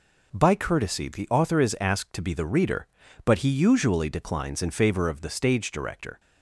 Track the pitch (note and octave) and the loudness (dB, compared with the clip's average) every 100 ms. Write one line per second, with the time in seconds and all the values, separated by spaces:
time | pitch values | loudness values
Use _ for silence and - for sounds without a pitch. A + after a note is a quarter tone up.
0 | _ _ _ G2+ E3+ G3+ - E3 G#2 - | _ _ _ 2 4 4 2 0 0 -4
1 | C#2 - - B2+ E3 D#3+ A#2+ - G2 G2 | -6 -6 0 2 2 2 2 2 -2 -2
2 | - - F2+ D#2+ D#2 C#3 F#3+ - - _ | -4 -6 -4 -4 0 0 0 -2 -8 _
3 | - - - G#2+ C3+ C3+ F#3+ B3+ B2 E2+ | -20 -4 2 2 2 2 4 4 2 0
4 | D#2 D#2+ - D#2 C#2 C#2+ F2 - A2 F#2 | -2 -6 -6 -6 -4 -4 -4 2 2 2
5 | E2+ D2 D#2 - C3 B2+ - D2+ B1 - | -2 -2 -8 -2 0 0 -2 -8 -8 -10
6 | - - _ _ | -16 -18 _ _